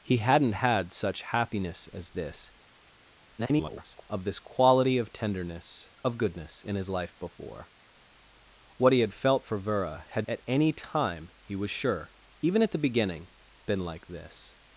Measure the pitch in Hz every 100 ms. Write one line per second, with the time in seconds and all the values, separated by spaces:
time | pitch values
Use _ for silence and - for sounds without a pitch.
0 | - 123 110 147 131 98 123 110 90 -
1 | 101 - - 117 117 104 92 - - 95
2 | 85 92 76 - - - - - - -
3 | - - - - 117 151 78 - - -
4 | - 104 92 - - - 127 131 131 127
5 | 110 - 107 95 87 85 - - - -
6 | 127 117 107 82 78 - 104 101 95 92
7 | 87 - 87 - 71 55 - - - -
8 | - - - - - - - - 127 131
9 | 110 - 135 135 - 104 101 104 87 76
10 | - - 107 117 - 131 156 151 - 156
11 | 117 85 80 - - 98 101 - 127 92
12 | - - - - 160 208 226 160 143 117
13 | 101 82 87 - - - - 98 87 80
14 | - 87 78 - - - -